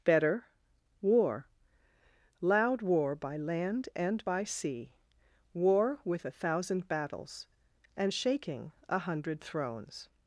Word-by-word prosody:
better, 160 +6 +5 0.6
war! 220 +4 +4 1.0
loud 220 +7 +5
war 165 -8 +3
by 145 0 -7
land 175 +11 -2
and 195 +5 -1
by 185 +1 -1
sea, 130 - -5 0.6
War 195 +10 +4
with 175 -1 -2
a - - -4
thousand 180 +2 -2
battles, 150 -3 -5 0.5
and 195 0 +1
shaking 255 - -1 0.2
a 185 - +1
hundred 160 -3 -4
thrones. 120 -11 -7
175 Hz, 110 wpm, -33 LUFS, 155-200 Hz, 1.0 s, better